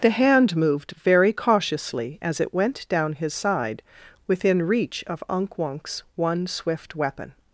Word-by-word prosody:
The 230 - +7
hand 255 -3 +5
moved 155 +1 0
very 185 +2 +6
cautiously 155 - 0
as 165 -3 -3
it - - -2
went 205 +8 -1
down 155 -4 0
his 155 0 -5
side, 140 - -2 0.5
within 190 -1 +2
reach 220 +8 -1
of 170 -3 -7
Unk 190 +1 -3
Wunk's 150 -2 -6
one 170 +1 -1
swift 165 -3 -5
weapon. 145 -3 -5
175 Hz, 150 wpm, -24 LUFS, 155-195 Hz, 0.5 s, The